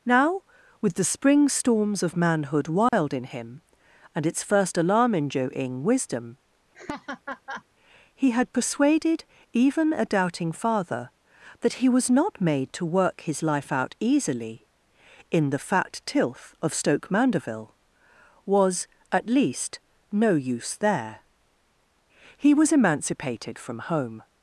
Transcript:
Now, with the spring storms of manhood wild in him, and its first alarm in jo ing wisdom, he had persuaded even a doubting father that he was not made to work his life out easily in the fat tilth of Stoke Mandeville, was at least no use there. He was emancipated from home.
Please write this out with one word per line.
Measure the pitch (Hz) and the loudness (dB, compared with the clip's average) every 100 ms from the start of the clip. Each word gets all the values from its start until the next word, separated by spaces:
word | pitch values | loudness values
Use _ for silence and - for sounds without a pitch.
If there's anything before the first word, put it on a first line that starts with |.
Now, | 233 247 294 381 _ _ _ _ | 4 4 4 0 _ _ _ _
with | 214 | -2
the | - | 0
spring | 185 - 277 285 285 | -2 2 4 6 4
storms | - - 220 208 202 | 2 0 2 0 0
of | 175 175 | -2 0
manhood | 170 160 139 147 143 | 0 0 0 -2 0
wild | 165 240 233 147 | 0 2 2 0
in | 135 | -4
him, | 127 123 117 131 _ _ _ _ - | -8 -12 -12 -18 _ _ _ _ -10
and | - | -4
its | 151 - | -2 -4
first | - 202 190 180 | 0 2 2 0
alarm | 170 214 240 | 2 2 2
in | 185 143 | 0 0
jo | 135 131 | -2 -4
ing | - 131 127 | -4 -6 -4
wisdom, | 160 254 - 120 117 127 _ _ _ - - 294 - 262 - 262 - - _ _ _ _ _ | 0 0 -2 -8 -10 -20 _ _ _ -16 -12 -12 -12 -14 -12 -14 -12 -14 _ _ _ _ _
he | _ 269 | _ 0
had | 233 247 | 0 -2
persuaded | 254 - - 285 311 330 320 - _ _ | -2 -4 0 2 2 0 -2 -6 _ _
even | 233 262 320 311 | 2 2 2 0
a | 311 226 | 0 -2
doubting | 202 180 - 165 | 0 -2 -2 -6
father | 160 226 220 175 117 123 _ _ _ - - | -2 -2 -2 -2 -8 -8 _ _ _ -20 -4
that | 240 | -4
he | - 254 | 2 2
was | 247 - | 2 4
not | 254 381 - | 2 2 0
made | 170 143 131 | 0 0 -4
to | - 170 | -6 -2
work | 185 185 - | 0 0 -2
his | - 147 | -8 -4
life | 160 147 - | -2 -2 -2
out | 139 131 - | -4 -4 -4
easily | 220 285 - 123 113 113 _ _ _ _ _ - _ | 0 0 0 -6 -8 -14 _ _ _ _ _ -20 _
in | 170 143 | 0 0
the | 139 | -2
fat | - 185 - - - | 0 -2 -2 -10 -4
tilth | 285 139 123 - _ | -2 -2 -4 -20 _
of | 160 | -6
Stoke | - 180 147 - | -2 0 -2 0
Mandeville, | 196 262 190 - 110 110 _ _ _ _ _ _ _ - | 0 2 0 -4 -12 -14 _ _ _ _ _ _ _ 0
was | 196 190 180 - _ _ | 2 2 0 -8 _ _
at | 185 196 | -2 2
least | 262 180 - - - _ _ _ | 2 2 -2 -10 -12 _ _ _
no | 208 226 | 0 2
use | 160 127 117 - - | 2 0 -6 -6 -2
there. | 208 175 110 107 _ _ _ _ _ _ _ _ _ _ - - | -2 -2 -6 -14 _ _ _ _ _ _ _ _ _ _ -20 0
He | 285 | 4
was | 294 311 | 6 6
emancipated | 311 202 147 - 127 139 117 - 107 | 4 4 2 -4 -6 -6 -6 -10 -12
from | - 113 | -12 -12
home. | - 165 120 110 - _ | -2 -2 -2 -8 -18 _